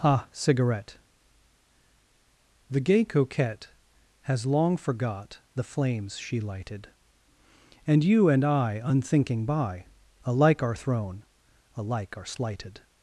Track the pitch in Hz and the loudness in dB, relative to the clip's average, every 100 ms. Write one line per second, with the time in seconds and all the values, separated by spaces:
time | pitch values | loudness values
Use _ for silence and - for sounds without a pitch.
0 | 151 135 - - - 127 123 110 - - | 4 2 -2 -4 0 2 2 -2 -8 -20
1 | _ _ _ _ _ _ _ _ _ _ | _ _ _ _ _ _ _ _ _ _
2 | _ _ _ _ _ _ _ 135 127 208 | _ _ _ _ _ _ _ -2 4 2
3 | 226 147 131 - 120 107 - _ _ _ | 4 2 2 0 -2 -4 -18 _ _ _
4 | _ _ - 131 123 147 170 180 - 117 | _ _ -4 -2 0 2 2 0 -4 -4
5 | 123 98 104 - _ 127 - - 135 113 | -4 -6 -12 -20 _ -8 -6 -2 -2 -2
6 | 98 - - 120 107 95 - 104 - _ | -6 -12 -6 -6 -4 -8 -12 -14 -16 _
7 | _ _ _ _ _ _ _ _ - 151 | _ _ _ _ _ _ _ _ 2 2
8 | 165 220 185 135 143 143 117 107 123 135 | 4 4 6 4 4 2 0 -2 0 0
9 | - 151 127 117 110 151 113 90 - _ | 2 2 2 -2 -2 -2 -4 -6 -16 _
10 | _ _ - 123 156 156 120 113 - 120 | _ _ -4 4 4 4 -2 -4 -2 -2
11 | 98 95 - _ _ _ _ - 107 120 | -4 -10 -18 _ _ _ _ -10 -6 -6
12 | 98 - 92 - 117 101 - 104 _ _ | -6 -12 -14 -6 -6 -6 -12 -18 _ _